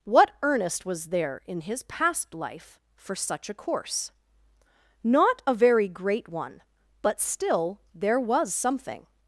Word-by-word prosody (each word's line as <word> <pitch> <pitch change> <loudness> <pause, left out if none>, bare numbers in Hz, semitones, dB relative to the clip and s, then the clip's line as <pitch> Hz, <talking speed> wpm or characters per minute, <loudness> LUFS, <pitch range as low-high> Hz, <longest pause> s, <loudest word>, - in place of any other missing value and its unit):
What 340 - +7
earnest 255 - +1
was 175 -3 -6
there 160 -6 -2
in 175 -2 -7
his 225 +9 -6
past 335 +1 0
life 165 - -11 0.2
for - - -9
such - - -4
a - - -6
course? - - -4 0.9
Not 355 - +5
a 270 - +4
very 235 -3 +6
great 200 +4 -3
one, 165 -2 -9 0.4
but - - +1
still 205 - 0
there 210 +8 +1
was 245 - +1
something. 255 +1 -3
225 Hz, 140 wpm, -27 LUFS, 175-275 Hz, 0.9 s, What